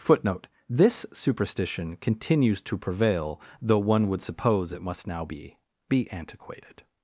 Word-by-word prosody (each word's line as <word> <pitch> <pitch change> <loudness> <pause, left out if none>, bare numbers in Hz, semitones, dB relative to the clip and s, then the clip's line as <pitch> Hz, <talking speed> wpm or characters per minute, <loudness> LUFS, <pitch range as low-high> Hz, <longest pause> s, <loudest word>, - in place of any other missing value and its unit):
Footnote: - - +3 0.2
This - - +5
superstition 85 0 -2
continues 110 - +1
to - - -4
prevail, 90 -6 -1 0.2
though 110 -1 +4
one 110 +1 +3
would 95 -1 -2
suppose 100 -8 0
it 90 - -9
must 90 -1 -7
now 85 -1 -6
be 75 -1 -13 0.3
be 130 -3 +2
antiquated. 85 -4 -14
95 Hz, 135 wpm, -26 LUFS, 85-110 Hz, 0.3 s, This